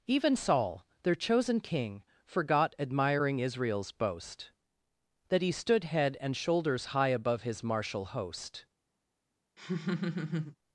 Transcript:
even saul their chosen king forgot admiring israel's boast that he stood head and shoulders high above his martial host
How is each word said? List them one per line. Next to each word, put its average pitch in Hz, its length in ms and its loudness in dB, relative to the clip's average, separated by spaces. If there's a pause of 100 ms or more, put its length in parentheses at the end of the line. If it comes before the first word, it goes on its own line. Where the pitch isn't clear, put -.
even 269 280 2
saul 117 520 0 (180)
their 175 120 4
chosen 233 440 2
king 110 460 -4 (200)
forgot 156 540 2
admiring 139 600 2
israel's 120 500 -2
boast - 600 -6 (760)
that 180 160 2
he 180 80 2
stood 220 320 2
head 147 380 0
and 135 160 -2
shoulders 156 580 0
high 135 160 4
above 120 320 0
his 117 220 -6
martial 107 400 -2
host - 600 -10 (2000)